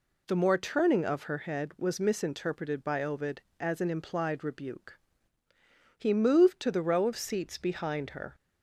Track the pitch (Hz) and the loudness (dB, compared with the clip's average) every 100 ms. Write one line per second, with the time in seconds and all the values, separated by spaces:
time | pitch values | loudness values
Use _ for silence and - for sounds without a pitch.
0 | _ _ - 185 185 190 - 285 349 226 | _ _ -2 2 4 2 0 2 4 4
1 | 117 143 - 147 - 143 151 - 180 170 | 2 -4 -4 -8 -4 -6 -6 -4 -4 0
2 | 196 214 165 139 170 151 147 143 151 143 | -2 0 -4 -4 -6 -6 -6 -4 -2 -2
3 | 147 143 147 139 _ _ 165 165 180 160 | -2 -4 -6 -8 _ _ -6 -2 -2 -2
4 | - 175 160 151 151 143 135 - - - | -4 -4 -2 -4 -6 -8 -12 -12 -18 -20
5 | _ _ _ _ _ _ _ _ _ _ | _ _ _ _ _ _ _ _ _ _
6 | 220 208 226 302 359 - 254 190 165 170 | 0 2 6 8 6 6 -2 0 2 2
7 | 214 226 - 202 160 - 180 170 160 151 | 2 -2 -6 -4 -6 -4 -4 -4 -4 -4
8 | 139 - 135 - _ _ | -6 -10 -14 -16 _ _